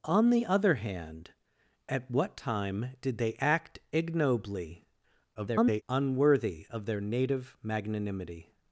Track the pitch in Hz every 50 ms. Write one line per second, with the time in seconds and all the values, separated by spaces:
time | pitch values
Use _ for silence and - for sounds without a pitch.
0 | - - 165 208 226 240 240 233 233 - 185 202 202 196 151 - 113 107 95 87
1 | 80 78 80 82 82 - - _ _ _ _ _ _ _ _ _ _ - 139 131
2 | 127 - 120 131 180 - - - - 131 113 104 101 98 95 101 120 127 131 _
3 | - 135 120 117 120 113 113 - 135 147 156 165 - - _ - _ _ - 160
4 | 165 165 165 165 151 131 123 113 113 104 101 95 87 80 85 - _ _ _ _
5 | _ _ _ _ _ _ _ - 104 104 120 208 233 170 107 107 - - 127 135
6 | 139 135 131 127 143 147 143 135 127 101 85 78 - - - 113 104 110 107 101
7 | 101 104 113 123 131 127 139 131 127 - - _ - 110 110 107 101 107 107 107
8 | 104 104 98 95 90 82 85 82 82 _ _ _ _ _